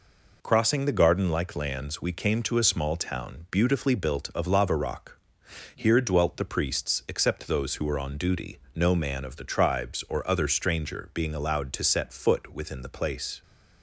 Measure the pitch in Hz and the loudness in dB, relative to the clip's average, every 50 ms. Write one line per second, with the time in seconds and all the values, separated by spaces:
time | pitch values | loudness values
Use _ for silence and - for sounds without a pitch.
0 | _ _ _ _ _ _ - _ _ - 117 110 117 - - 139 139 143 120 92 | _ _ _ _ _ _ -20 _ _ 4 4 4 4 2 0 0 0 0 4 6
1 | 85 80 85 92 95 87 80 82 87 - - 80 73 71 67 65 69 73 - - | 6 6 6 4 2 2 2 0 -2 -4 -4 -4 -4 -4 -4 -4 -6 -6 -8 -4
2 | - 90 85 - - 104 107 117 113 - 117 117 113 - - - 76 76 80 85 | -4 -6 -4 -2 0 0 0 0 -2 0 0 2 2 2 2 2 0 -2 -2 -4
3 | - - 64 62 60 50 60 69 80 _ - 95 113 123 139 127 - 139 127 101 | -4 -6 -6 -6 -6 -8 -12 -14 -12 _ 2 2 4 4 2 2 2 0 0 2
4 | 82 76 71 71 - - - 85 82 87 98 98 101 87 85 73 71 62 52 - | 0 0 0 -2 -4 -6 -6 -4 0 2 2 2 4 2 2 0 0 -4 -6 -8
5 | _ - - _ _ _ _ _ _ - - - - - - - - 110 113 120 | _ -20 -20 _ _ _ _ _ _ -20 -18 -18 -18 -18 -14 0 2 4 4 4
6 | 123 107 92 87 87 85 - - 98 - - - 73 65 - - - - - - | 4 4 4 4 4 4 0 -4 -6 -2 -2 -2 -2 0 -2 -4 -2 -2 -4 -4
7 | - - - - - 120 107 - - - 80 71 69 69 - - 73 76 73 69 | -4 -8 -4 2 2 2 0 0 -4 -2 -2 -2 0 -2 -4 -2 -2 -2 0 -2
8 | 69 69 71 71 87 90 92 - 50 50 - - - - - 82 85 90 92 87 | -2 -4 -4 -2 0 0 0 0 -2 -10 -12 -16 -20 -10 0 2 4 4 4 4
9 | 76 71 67 67 67 65 65 - 71 - - - 90 76 65 64 62 60 - - | 2 -2 -4 -4 -6 -8 -10 -12 -10 -4 2 2 4 4 4 -2 -4 -6 -6 -8
10 | - - 78 76 - - 92 85 80 76 - - - 90 85 80 76 69 - 50 | -6 -4 -4 -4 0 0 2 2 2 0 0 0 0 0 0 0 -2 -4 -6 -10
11 | 50 - _ 82 82 78 76 73 71 78 78 73 69 67 - - - - - 85 | -10 -8 _ -4 -2 -2 -2 -2 -2 -2 -2 -2 -2 -4 -6 -2 0 0 0 0
12 | - - - - - 117 95 - - - - 76 76 - - 65 64 65 - - | -2 -4 -12 0 2 2 2 2 -2 -10 -8 -8 -8 -6 -8 -10 -10 -10 -6 -4
13 | 82 78 69 64 - - - - _ _ _ _ _ _ _ _ | -4 -4 -2 -4 -8 -10 -10 -14 _ _ _ _ _ _ _ _